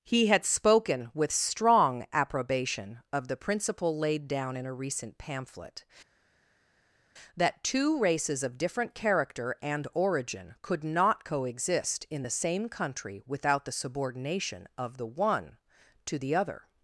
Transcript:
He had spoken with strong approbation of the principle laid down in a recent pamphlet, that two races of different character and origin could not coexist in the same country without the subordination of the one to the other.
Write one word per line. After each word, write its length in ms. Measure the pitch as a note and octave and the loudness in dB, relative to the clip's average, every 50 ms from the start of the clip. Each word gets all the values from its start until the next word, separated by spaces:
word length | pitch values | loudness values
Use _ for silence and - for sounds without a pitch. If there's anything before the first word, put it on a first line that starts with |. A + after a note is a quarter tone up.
| _ | _
He 240 | - A#3 A#3 A#3 | 2 4 4 6
had 180 | G#3 G#3 F#3 - | 6 6 4 4
spoken 680 | - - - - G#3+ A3 A3+ A3 - C#3+ B2+ A#2 A#2+ - | 0 -2 4 6 8 8 8 6 2 -2 -2 -2 -8 0
with 200 | D3+ D#3 D3 | 0 0 0
strong 760 | - - - - - - A3 A#3 A#3 A3 E3+ C3+ B2+ A#2+ - _ - | 2 -2 -2 -2 -2 2 6 6 8 8 8 6 2 -2 -8 _ 0
approbation 880 | D#3 C#3 - - C3+ A#2+ A#2+ C3+ C3 B2+ - - - G2 G2 A#2 A#2 - _ | 0 0 0 -2 -4 0 0 0 0 0 -2 -4 -6 -8 -10 -14 -16 -12 _
of 160 | - C#3+ C3 | -6 -6 -4
the 100 | C3 C3+ | -4 -8
principle 600 | - - - G#3 G#3+ - - G3+ - F3+ E3+ D#3 | -4 -2 -2 -2 0 -2 -4 -4 0 0 0 0
laid 300 | D3+ D#3 D3+ D#3 D3+ D3 | 2 2 2 0 0 -2
down 280 | C3+ C#3+ C3+ C3+ B2+ B2+ | -2 -2 -2 -2 -4 -4
in 100 | B2+ B2+ | -6 -6
a 80 | C3 C3 | -6 -6
recent 440 | B2+ C3+ C3+ - - - A2 - | -6 -6 -6 -6 -6 -8 -10 -14
pamphlet, 680 | _ - - C#3+ C3 B2+ - - - E2+ - _ - - _ - - - _ _ _ _ _ _ _ _ _ _ _ _ _ _ _ _ _ _ _ _ _ _ - - - _ | _ -10 -8 -8 -8 -8 -10 -12 -16 -16 -14 _ -18 -20 _ -20 -20 -20 _ _ _ _ _ _ _ _ _ _ _ _ _ _ _ _ _ _ _ _ _ _ -20 -20 -18 _
that 280 | F3 F3 - - _ - | 2 2 2 2 _ -6
two 360 | - - C4 C#4 D4+ D#4+ D4 | -2 0 2 2 2 2 4
races 440 | A3 F3+ E3 D#3 - - D3 C3 C3+ | 4 4 4 2 0 -2 -2 -2 -4
of 140 | B2 B2 | -6 -4
different 360 | B2+ D#3 F3+ - B3 A#3 - _ | -4 -4 -4 -2 -4 -6 -6 _
character 640 | - G#3+ G#3+ G3 E3+ C#3 - - - A#2+ F3+ - _ | -2 2 2 4 4 2 0 -4 -6 -6 -6 -6 _
and 260 | - D3 D3 D3 C#3+ C3+ _ | -4 -4 -4 -4 -4 -4 _
origin 640 | E3 F#3 G3 F3+ C#3+ B2 - - F#2+ F#2 E2+ - _ | 0 2 2 2 0 -2 -4 -8 -10 -12 -18 -18 _
could 220 | - - F#3 D#3 D3+ | -4 -4 -4 -2 -2
not 420 | D#3 D#3 E3+ F#3 G#3 A3 - - | -2 2 4 4 4 4 0 -4
coexist 800 | - D#3+ C#3 C3 B2+ A#2+ B2+ - - F3+ D3+ - - - - - _ | -4 -2 -2 -2 -2 -4 -4 -2 0 0 0 0 -2 -6 -6 -8 _
in 140 | D#3 C#3+ | -6 -6
the 80 | B2+ A#2+ | -4 -4
same 400 | - - - E3 F3 G3 A3+ A#3 | -4 -2 -2 0 0 -2 -4 -6
country 540 | - - F#3 C#3+ B2+ - - G2+ G2 G2 - | -4 -4 -4 -4 -4 -8 -10 -10 -12 -12 -8
without 400 | B2+ C#3 C#3 - D3 C#3+ C#3+ _ | -8 -6 0 2 2 2 2 _
the 60 | C3+ | -6
subordination 960 | - - - C3 B2 C#3+ C3+ B2+ A#2+ B2+ C3 C#3+ F3 G3 - - - F2+ F2+ - _ | -6 -6 -6 -6 -4 -4 -4 -4 -4 -6 -4 -4 -4 -2 -4 -6 -8 -10 -16 -16 _
of 200 | - B2+ A#2+ B2+ | -8 -8 -8 -6
the 100 | B2+ A#2+ | -8 -8
one 500 | A2+ A#2+ D#3 G3+ A3 F#3+ A#2+ E2+ C#2+ - _ _ _ _ _ - _ _ _ _ | -8 -2 0 2 2 2 0 -2 -8 -18 _ _ _ _ _ -20 _ _ _ _
to 140 | - E3 C#3 | -6 -4 -4
the 160 | C3 C3+ D3+ | 0 2 2
other. 300 | F3+ G3+ - - - - _ _ _ | 2 2 0 -6 -12 -14 _ _ _